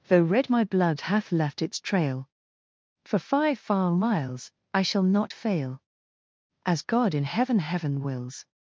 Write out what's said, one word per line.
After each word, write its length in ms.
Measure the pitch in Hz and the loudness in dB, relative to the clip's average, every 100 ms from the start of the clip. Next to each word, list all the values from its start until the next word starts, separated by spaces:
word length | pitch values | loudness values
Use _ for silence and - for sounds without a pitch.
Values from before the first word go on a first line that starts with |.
| _ | _
Though 160 | 180 | 4
red 280 | 165 208 269 | 4 2 2
my 140 | 240 | 0
blood 380 | 208 185 175 151 | 2 2 2 0
hath 300 | - 208 - | -2 -2 0
left 300 | 165 151 - | -2 -2 -2
its 180 | 160 - | -6 -6
trail 480 | - 190 147 131 139 _ _ _ _ _ _ _ | -2 0 0 -2 -8 _ _ _ _ _ _ _
For 160 | - 196 | -4 -4
five 380 | - 277 302 262 | 0 2 2 0
far 340 | - 196 185 | -2 0 2
miles, 600 | 175 226 185 127 127 - _ _ | 2 2 0 -2 -8 -12 _ _
I 80 | 190 | -2
shall 220 | 185 202 | 0 2
not 300 | 185 202 - | 2 2 -2
fail, 500 | - 226 180 131 131 _ _ _ _ _ _ _ _ | -6 -4 -2 -4 -8 _ _ _ _ _ _ _ _
As 180 | - 165 | -2 -2
God 320 | - 226 233 | 0 0 2
in 100 | 151 | 0
Heaven 380 | 139 180 247 226 | -2 -2 0 0
Heaven 420 | 156 170 147 139 | 0 -2 -2 -2
wills! 440 | 139 127 123 - - _ | -4 -6 -8 -14 -20 _